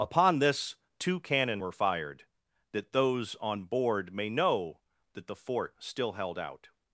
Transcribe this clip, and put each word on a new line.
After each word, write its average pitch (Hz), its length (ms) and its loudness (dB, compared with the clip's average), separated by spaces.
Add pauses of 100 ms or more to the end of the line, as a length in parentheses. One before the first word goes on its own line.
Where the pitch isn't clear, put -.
Upon 165 380 6
this, 143 380 2 (200)
two 180 220 0
cannon 127 440 0
were 92 120 -4
fired, 85 560 -2 (480)
that 104 180 -6
those 127 460 0
on 104 260 -4
board 101 500 0
may 104 160 -4
know 113 520 0 (320)
that - 160 -14
the 101 80 -8
fort 117 420 -4
still 120 340 -6
held 92 240 -6
out. 76 300 -10 (260)